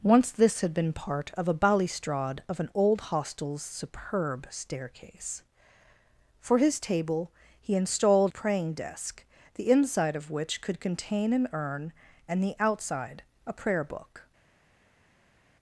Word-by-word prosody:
Once 235 +4 +8
this 225 -1 +5
had 185 -4 0
been 165 -1 +1
part 145 -2 -5
of 185 -1 -2
a 175 - +4
balustrade 155 -7 +1
of 185 - -5
an 170 - -2
old 205 +2 +4
hostel's 145 -1 -4
superb 150 -3 -5
staircase. 130 -1 -9 1.0
For 245 - +4
his 290 +3 +4
table, 165 -2 -2 0.3
he 210 - -1
installed 195 0 +5
praying 190 -7 -1
desk - - -8 0.3
the - - 0
inside 255 - +4
of 150 +1 -7
which 155 0 -3
could 195 -4 -5
contain 205 +4 -1
an 255 0 +2
urn 150 +1 -5 0.4
and 175 +3 0
the 195 - -1
outside 215 0 -1 0.2
a - - -5
prayer - - -1
book. - - -14
175 Hz, 135 wpm, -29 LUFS, 155-210 Hz, 1.0 s, Once